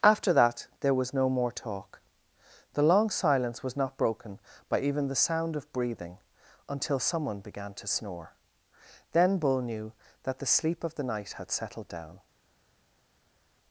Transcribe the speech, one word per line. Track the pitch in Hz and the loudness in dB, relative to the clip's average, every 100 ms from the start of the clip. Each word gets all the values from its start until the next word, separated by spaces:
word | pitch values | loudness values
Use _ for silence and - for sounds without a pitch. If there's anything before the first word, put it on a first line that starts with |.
After | 208 214 - | 6 4 4
that | 147 120 - - _ | 6 6 4 -16 _
there | 139 | 2
was | 131 127 | 2 0
no | 139 131 | 0 2
more | 131 123 | 2 0
talk. | - 113 98 - - _ _ _ _ _ - _ | -4 -6 -6 -8 -20 _ _ _ _ _ -20 _
The | - | 2
long | 151 190 220 | 4 4 2
silence | - 170 135 120 120 | 0 2 2 0 -4
was | 131 139 | -6 -2
not | 135 - | -4 2
broken | 120 113 110 98 - - _ | 0 0 -10 -14 -18 -20 _
by | 113 | 0
even | 143 143 139 | 0 0 -2
the | |
sound | 135 - 165 165 | 0 0 0 -2
of | 151 - | -6 -6
breathing | 127 123 113 87 92 _ _ - - - | -4 -2 -4 -10 -12 _ _ -20 -20 -10
until | 139 - 135 | -8 -2 -2
someone | - 165 139 101 | -2 -4 -4 -6
began | 101 101 101 | -10 -10 -10
to | 101 | -10
snore. | 107 - 104 87 82 _ _ _ _ _ - - _ | -6 -6 -6 -10 -12 _ _ _ _ _ -20 -20 _
Then | 165 185 190 | 2 4 4
Bull | 151 131 | 2 0
knew | 123 110 110 - - _ | -2 -6 -8 -12 -20 _
that | - 131 | -8 -6
the | |
sleep | 131 - 160 170 | -2 0 0 -4
of | 165 | -6
the | - | -4
night | 127 107 101 | -4 -4 -6
had | - 92 | -12 -8
settled | - 110 - 104 | -8 -8 -10 -10
down. | 87 80 92 _ _ _ _ _ _ _ _ _ _ _ _ _ _ _ | -10 -12 -18 _ _ _ _ _ _ _ _ _ _ _ _ _ _ _